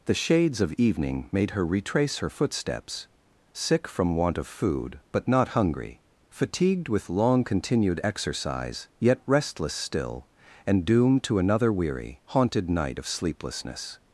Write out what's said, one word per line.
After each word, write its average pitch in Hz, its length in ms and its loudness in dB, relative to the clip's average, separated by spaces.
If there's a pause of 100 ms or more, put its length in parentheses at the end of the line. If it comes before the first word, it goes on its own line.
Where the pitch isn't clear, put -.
The 110 80 2
shades 165 480 2
of 80 120 2
evening 71 580 0
made 101 200 2
her 95 140 -2
retrace 104 520 -2
her 78 120 -4
footsteps - 760 -6 (460)
sick - 340 0
from 87 280 0
want 85 220 2
of 76 100 -6
food, 69 520 -2 (120)
but - 160 -2
not 123 220 2
hungry; 65 520 -2 (280)
fatigued 180 600 -2
with 104 200 -2
long 120 340 2
continued 98 600 0
exercise 65 880 -4 (100)
yet 120 260 4
restless 131 480 0
still, 64 540 -6 (380)
and 98 200 2
doomed 123 380 6
to 104 160 0
another 107 320 2
weary, 67 560 -4
haunted 117 420 0
night 78 300 0
of - 80 -10
sleeplessness. - 960 -6 (140)